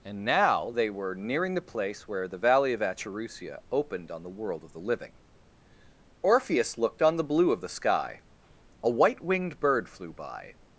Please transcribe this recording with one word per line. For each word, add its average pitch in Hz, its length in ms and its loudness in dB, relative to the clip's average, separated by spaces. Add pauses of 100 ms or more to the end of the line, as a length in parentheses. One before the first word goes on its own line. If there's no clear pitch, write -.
And 101 220 -8
now 120 460 2
they 117 200 0
were 98 240 -4
nearing 139 400 -2
the 175 80 0
place 101 460 -6
where 95 200 -4
the 90 100 -8
valley 131 340 4
of 110 80 -2
Acherusia 98 800 -6 (120)
opened 101 400 -4
on 82 140 -10
the 90 60 -10
world 95 340 -6
of - 80 -20
the 82 80 -14
living. 110 400 -6 (1000)
Orpheus 185 560 2
looked 113 240 0
on 160 140 4
the 160 80 -2
blue 151 280 4
of 98 80 0
the 87 80 -10
sky. 78 540 -2 (600)
A 117 80 2
white 156 300 4
winged 180 400 -2
bird 131 300 2
flew 85 240 -12
by. 58 400 -12 (240)